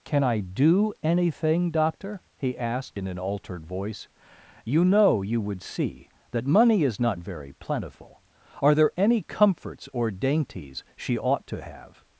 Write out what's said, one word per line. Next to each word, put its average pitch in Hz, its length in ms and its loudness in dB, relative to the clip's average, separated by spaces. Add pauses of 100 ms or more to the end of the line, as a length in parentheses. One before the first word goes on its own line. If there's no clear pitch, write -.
"Can 147 200 0
I 120 160 2
do 156 540 2 (100)
anything, 170 680 0
Doctor?" 165 500 -2 (160)
he 127 200 -2
asked, 123 420 -4
in 95 100 -4
an 92 120 -4
altered 92 480 -6
voice. 98 420 -6 (560)
"You 151 200 2
know 180 380 4
you 110 180 -2
would 101 220 -4
see, 95 460 -6 (220)
that 120 160 -4
money 208 360 4
is 117 160 0
not 110 200 0
very 80 340 -8
plentiful, - 720 -8 (400)
are 151 120 6
there 151 220 4
any 214 260 2
comforts - 680 0
or 117 180 0
dainties 104 760 -2 (120)
she 120 220 -2
ought 127 300 -2
to 82 140 -6
have?" 73 420 -16 (160)